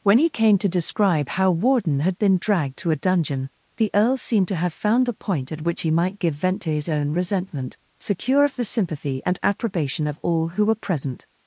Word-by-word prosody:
When 200 +2 +6
he 325 +6 +3
came 220 -7 +4
to 200 - 0
describe 180 - +1
how 190 0 +2
Warden 180 - +1
had 175 +4 -1
been 195 -3 +4
dragged 170 -9 -1
to 170 -2 -1
a - - +3
dungeon, 145 -6 -1 0.3
the 220 -3 +1
Earl 225 +6 +3
seemed 210 -7 +1
to 195 - -1
have 175 0 -1
found 230 +8 +2
the 245 - -2
point 165 -11 -4
at 155 0 -6
which 170 0 -1
he 160 - 0
might 180 +5 0
give 165 -5 0
vent 185 +6 -1
to 165 - -4
his 150 +1 -1
own 150 -1 -1
resentment, 180 -6 -3 0.2
secure 260 +8 +2
of 290 - -2
the 245 - -2
sympathy 155 - -2
and 180 0 0
approbation 175 - -1
of 150 +1 -5
all 165 -1 0
who 210 +4 0
were 225 0 +3
present. 145 - -4
180 Hz, 220 wpm, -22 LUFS, 155-210 Hz, 0.3 s, When